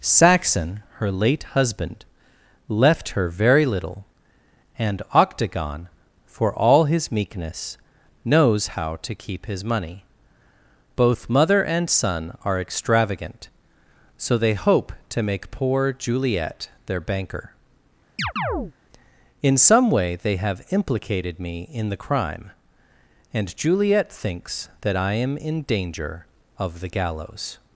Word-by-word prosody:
Saxon, 165 - +6 0.2
her 105 -3 -2
late 110 +10 +1
husband, 130 -5 -1 0.6
left 135 +9 +3
her 90 -3 -2
very 125 - +5
little, 100 -2 -5 0.7
and 105 -4 -2
Octagon, 80 +4 +1 0.4
for - - -2
all 140 +8 +6
his 160 -1 0
meekness, 95 -6 -5 0.5
knows 125 -10 +4
how 80 -1 -5
to 110 - -6
keep 100 -1 -10
his 100 -4 -6
money. 100 -5 -5 0.9
Both 120 -2 +2
mother 155 +11 +5
and 170 -1 -1
son 85 -3 +1
are 95 -2 0
extravagant, 110 +1 -1 0.7
so 120 - 0
they 110 -1 +2
hope 95 -4 +2 0.2
to 115 - -2
make 100 -2 -4
poor 135 0 0
Juliet 130 -2 -3 0.2
their 90 -2 -4
banker. 95 +1 -6 1.9
In 135 -2 +4
some 225 - +9
way 90 - +1
they 105 -2 0
have 95 -1 -4
implicated 110 - -2
me 85 0 -8
in 110 -3 -4
the 100 - -4
crime, - - -4 0.8
and 100 -4 -4
Juliet 200 +4 +2
thinks 90 -5 -7
that 100 -2 -1
I 95 +2 0
am 130 +6 -2
in 155 +1 -5
danger 85 - -5 0.3
of 85 -3 -6
the 90 - -7
gallows. 85 -4 -6
105 Hz, 120 wpm, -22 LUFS, 90-135 Hz, 1.9 s, some